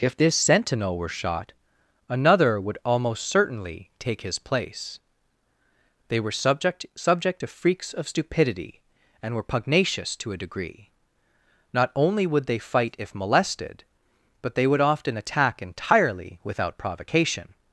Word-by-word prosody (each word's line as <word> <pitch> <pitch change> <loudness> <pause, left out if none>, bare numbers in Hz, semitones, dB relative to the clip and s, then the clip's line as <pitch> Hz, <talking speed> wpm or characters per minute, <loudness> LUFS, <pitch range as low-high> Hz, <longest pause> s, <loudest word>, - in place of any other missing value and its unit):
If 125 +1 0
this 160 0 +5
sentinel 120 - +3
were 85 -1 -6
shot, 85 -1 -5 0.6
another 125 - +5
would 105 +2 -6
almost 120 -2 0
certainly 115 - 0
take - - -5
his - - -4
place. - - -5 1.1
They 115 - 0
were 110 -1 -4
subject 155 - 0
subject 180 +1 +1
to - - -6
freaks 180 +1 -1
of 165 -4 -7
stupidity, 155 - -1 0.4
and 110 +2 -6
were 110 - -3
pugnacious 150 - +1
to - - -8
a - - -7
degree. - - -10 0.8
Not 125 +1 +3
only 185 +7 +3
would 145 -4 0
they 120 -2 -1
fight 120 +1 0
if 105 - -10
molested, 95 -2 0 0.6
but - - -6
they 130 +1 +3
would 145 +1 +4
often 145 -3 +2
attack 125 +4 0
entirely 90 -1 +1
without - - -4
provocation. 160 -1 -1
125 Hz, 140 wpm, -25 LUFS, 110-160 Hz, 1.1 s, this